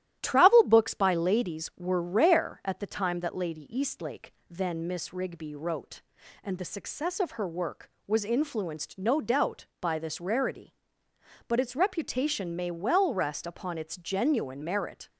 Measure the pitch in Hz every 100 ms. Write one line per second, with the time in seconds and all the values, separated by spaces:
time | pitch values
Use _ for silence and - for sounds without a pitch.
0 | _ _ - 254 359 466 311 220 220 -
1 | 190 175 170 196 190 156 160 - 175 180
2 | 175 196 339 262 80 - - 185 196 -
3 | 185 175 175 180 175 156 143 247 277 -
4 | 160 113 - _ _ 170 185 165 170 180
5 | - 185 185 165 151 147 165 156 - -
6 | _ _ - - - 180 180 196 - -
7 | 330 - 339 - 185 165 160 - - _
8 | - 220 202 240 294 226 180 156 - -
9 | 190 302 208 262 175 - - _ 175 160
10 | 156 - 175 240 240 131 98 _ _ _
11 | _ _ - - _ 233 254 247 403 339
12 | 302 254 285 - 180 170 175 170 196 349
13 | 381 190 151 147 165 - 185 165 156 -
14 | - 190 269 269 135 135 156 202 175 -
15 | -